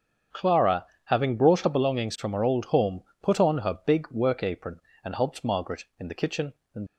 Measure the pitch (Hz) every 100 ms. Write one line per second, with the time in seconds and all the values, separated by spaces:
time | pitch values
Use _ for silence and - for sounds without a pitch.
0 | _ _ _ - 185 170 107 87 - _
1 | - 120 135 113 139 175 170 139 135 127
2 | 110 - 110 101 120 127 110 147 104 92
3 | _ _ - 196 170 156 101 87 - 156
4 | 156 113 127 127 98 85 90 87 _ _
5 | 92 - 135 - 120 95 90 87 - _
6 | 90 - 156 - 143 _ _ 110 101